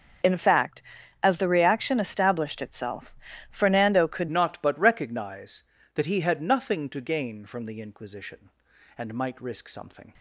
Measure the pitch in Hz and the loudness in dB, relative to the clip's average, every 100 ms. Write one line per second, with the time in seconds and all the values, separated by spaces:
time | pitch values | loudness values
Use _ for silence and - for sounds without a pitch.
0 | _ - 185 180 202 156 127 - - - | _ -2 0 2 4 4 2 -6 -20 -20
1 | - _ 196 170 185 175 170 220 - 254 | -20 _ 2 2 2 4 4 4 0 0
2 | 196 - 190 175 147 - 135 - 123 113 | 0 2 2 2 -4 -6 -6 -4 -6 -8
3 | - - - - - - 202 190 202 190 | -14 -20 -20 -20 -18 0 4 6 6 6
4 | 165 - 170 170 170 - 147 143 208 226 | 4 0 -2 0 0 0 -2 4 4 4
5 | 131 117 101 98 101 - _ _ _ - | -6 -6 -8 -10 -8 -10 _ _ _ -4
6 | 147 196 165 151 160 254 - 185 143 143 | -2 0 0 -2 0 0 0 -4 -4 -8
7 | 123 156 127 107 101 123 113 110 107 104 | -4 -4 -4 -10 -12 -10 -8 -10 -12 -14
8 | 107 101 - - 101 _ _ _ _ - | -14 -12 -14 -16 _ _ _ _ _ -12
9 | 117 113 131 127 123 107 - 107 98 - | -8 -4 -6 -6 -6 -6 -6 -10 -12 -18
10 | - - | -20 -20